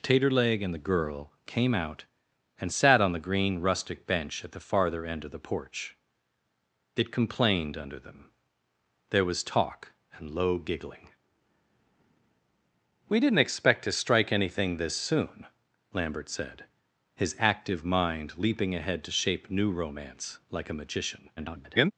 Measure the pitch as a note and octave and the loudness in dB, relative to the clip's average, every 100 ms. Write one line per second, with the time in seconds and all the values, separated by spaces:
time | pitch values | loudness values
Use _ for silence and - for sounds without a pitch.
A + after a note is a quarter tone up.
0 | - C3 C3+ C3 A#2+ A2 F#2+ D#2+ D2 F#2 | 4 4 4 4 2 2 -2 -4 0 0
1 | D2+ C#2+ D2 _ - A#2 B2+ G#2+ D#2+ D2+ | 0 -6 -12 _ -6 0 0 0 -2 -8
2 | - _ _ _ _ _ F#2 - C#3 B2 | -18 _ _ _ _ _ -6 4 6 8
3 | G2 E2+ F2 G2 G2 F2+ F#2 F2+ - F2 | 6 2 0 0 2 2 0 0 -2 -10
4 | - F2 D2+ - - - - G2+ F2+ E2 | -2 -2 -2 -10 -10 -14 -2 2 2 0
5 | E2 D#2+ D2 D2+ - F#2+ C2+ - - - | -4 -6 -8 -12 -6 -6 -6 -12 -12 -14
6 | _ _ _ _ _ _ _ _ _ - | _ _ _ _ _ _ _ _ _ -4
7 | A2+ - A2+ - A#2 F#2 D2+ D2+ C#2+ C#2 | -2 0 -2 2 2 2 -2 -6 -10 -12
8 | - C#2 C#2 _ _ _ _ _ _ _ | -14 -20 -20 _ _ _ _ _ _ _
9 | _ G2+ F2+ E2 - A#2+ D2+ - - _ | _ 2 2 -2 0 0 0 -4 -20 _
10 | _ - D#2 D#2+ F2+ F2+ D#2+ E2 C#2+ - | _ -14 -8 0 2 0 -2 -6 -8 -16
11 | - _ _ _ _ _ _ _ _ _ | -20 _ _ _ _ _ _ _ _ _
12 | _ _ _ _ _ _ _ _ _ _ | _ _ _ _ _ _ _ _ _ _
13 | _ G#3+ C#4+ F#3+ B2 - C3 A#2+ G#2 - | _ 2 4 4 2 4 4 4 0 -4
14 | - A#2 G#2 G#2 F#2+ - F#2+ E2 E2 - | 2 2 4 2 0 0 -2 0 -4 -4
15 | - D#3 D#2+ - - _ _ _ _ G2 | 0 0 0 -8 -20 _ _ _ _ -4
16 | E2 D2+ D2 - C#2+ - - _ _ _ | -4 -6 -8 -8 -8 -10 -20 _ _ _
17 | _ - F2+ - A2 G2+ - F2 F2 F#2 | _ -2 -2 2 2 2 -4 -4 0 2
18 | F2 D#2+ D2+ - G#2+ G#2+ F#2+ F2+ D#2+ E2 | 2 -2 -8 -2 -2 0 -2 -2 -4 -4
19 | - - - E2+ - F#2+ G#2 F2 D#2 D2 | -4 -2 -2 -2 -2 0 0 0 -4 -6
20 | C#2+ - - - _ E2+ - D#2 D2 F#2+ | -12 -14 -16 -16 _ -8 -6 -8 -6 -6
21 | - - - - D#2 E2+ - - D#3+ | -6 -10 -16 -12 -10 -12 -2 2 2